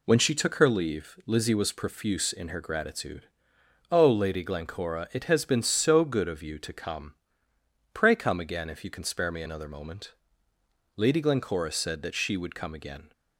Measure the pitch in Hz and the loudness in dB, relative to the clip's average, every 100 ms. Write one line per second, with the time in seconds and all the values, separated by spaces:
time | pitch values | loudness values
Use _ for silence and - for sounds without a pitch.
0 | - 117 - 147 170 - 143 104 82 76 | 6 6 6 0 -2 4 4 4 0 -4
1 | - - - 113 113 107 98 - 101 - | -10 -14 0 2 4 2 2 -2 -8 -4
2 | 107 87 - - 85 85 80 78 76 - | -2 0 -2 -4 -8 -8 -4 -6 -6 -10
3 | 71 - _ _ _ _ _ _ _ 170 | -10 -12 _ _ _ _ _ _ _ 6
4 | 156 107 98 90 87 90 85 - 85 82 | 8 6 2 0 -4 -4 -6 -6 -4 -4
5 | 85 - - 160 - 123 - - - 156 | -6 -6 0 0 2 0 2 2 6 4
6 | 160 113 85 76 78 78 - - - 80 | 4 0 -2 -4 -8 -10 -12 -10 -8 -8
7 | 73 _ _ _ _ _ _ _ _ - | -10 _ _ _ _ _ _ _ _ 2
8 | 220 226 120 87 82 85 80 80 98 - | 4 4 0 -2 -4 -6 -6 -10 -12 -8
9 | - - 87 82 80 78 76 73 76 101 | -8 -4 -4 -4 -8 -8 -10 -10 -12 -12
10 | - _ _ _ _ _ _ _ _ - | -14 _ _ _ _ _ _ _ _ 0
11 | 113 160 151 135 - 95 80 - - 78 | 2 4 2 0 0 -2 -2 -4 -4 -4
12 | 82 - - 95 87 - 82 78 71 73 | -6 -4 -2 -2 -4 -8 -10 -8 -12 -14
13 | - _ _ | -16 _ _